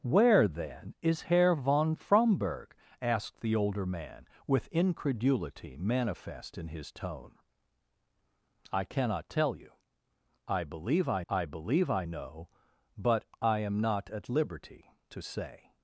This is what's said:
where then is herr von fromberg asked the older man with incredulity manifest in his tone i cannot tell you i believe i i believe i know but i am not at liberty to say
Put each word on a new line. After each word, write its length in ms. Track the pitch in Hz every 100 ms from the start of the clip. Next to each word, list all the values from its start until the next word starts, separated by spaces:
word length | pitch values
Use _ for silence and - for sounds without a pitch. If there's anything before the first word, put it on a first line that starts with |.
where 440 | 123 170 240 202 104
then 480 | 78 78 64 95 -
is 220 | 160 165
herr 320 | - 175 180
von 400 | 160 127 143 160
fromberg 800 | 156 - 214 240 160 95 67 57 - _ -
asked 400 | 120 113 - _
the 140 | 113
older 300 | 110 104 101
man 420 | 92 87 69 55 - - -
with 200 | 135 -
incredulity 1080 | 160 185 - 147 117 127 127 76 - 76 65
manifest 800 | 98 127 117 87 - 71 - -
in 120 | 80
his 220 | 78 73
tone 460 | - 92 73 57 _ _ _ _ _ _ _ _ _ _ _ _ _ -
i 120 | 98
cannot 460 | 95 135 120 90 -
tell 260 | 156 151
you 200 | 90 - _ _ _ _ _ _ _ -
i 160 | 95
believe 440 | 80 82 90 165 143
i 160 | 98 87
i 160 | 98
believe 440 | 82 82 85 156 151
i 160 | 104
know 440 | 85 82 69 80 - _ _ _ _ -
but 300 | 107 113 - -
i 180 | 117 107
am 200 | 104 104
not 300 | 113 101 -
at 180 | 104 -
liberty 640 | 131 139 78 - - - _ _
to 120 | 98
say 500 | - - 80 - _ _